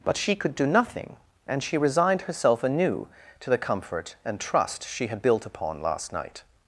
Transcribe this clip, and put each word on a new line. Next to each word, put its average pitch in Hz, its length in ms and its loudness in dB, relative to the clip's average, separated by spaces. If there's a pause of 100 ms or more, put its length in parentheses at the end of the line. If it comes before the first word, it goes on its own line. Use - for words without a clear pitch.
But 180 140 2
she - 180 2
could 143 200 -2
do 143 100 2
nothing, 214 500 2 (320)
and 135 140 -2
she - 160 -2
resigned 170 440 4
herself 123 420 2
anew 131 440 0 (340)
to - 80 -10
the 127 80 6
comfort 92 580 -4 (100)
and 104 140 -6
trust - 480 0
she - 200 -4
had 107 180 -6
built 113 220 4
upon 80 360 -8
last 80 320 -4
night. - 300 -8 (240)